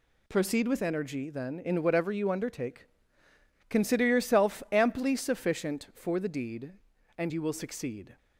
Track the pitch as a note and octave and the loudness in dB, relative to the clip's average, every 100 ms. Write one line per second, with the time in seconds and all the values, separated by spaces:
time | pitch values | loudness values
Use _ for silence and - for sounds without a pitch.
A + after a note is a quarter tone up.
0 | _ _ _ G3+ F#3+ A3+ A#3 C4 F3 D#3 | _ _ _ 0 2 2 2 0 0 -2
1 | C#3+ C#3 C#3+ C#3+ B2+ D#3 E3+ F3 D#3+ E3 | -4 -6 -6 -6 -6 -6 0 2 4 4
2 | E3+ G#3 G3 F#3 A#3+ - B2+ - - _ | 2 -2 0 -2 -4 -4 -8 -8 -20 _
3 | _ _ _ _ _ _ _ A3+ G#3 A#3+ | _ _ _ _ _ _ _ 0 2 2
4 | A#3+ B3 A#3+ A3 G#3 - - G#3 A#3 B3+ | 4 4 4 4 4 0 0 4 4 2
5 | C4+ C4 - B3 F3 D#3+ D#3+ D3 - - | -2 -2 -2 -2 0 -2 -4 -6 -10 -10
6 | - F3 F#3+ D3 A#2 A2+ C#3 F#3+ _ _ | -4 -2 -2 -4 -6 -8 -12 -18 _ _
7 | _ - E3+ D#3+ D#3 D#3 D3+ - C#3+ G#2+ | _ -6 -4 -2 -2 -4 -8 -8 -8 -8
8 | F2+ - _ | -14 -20 _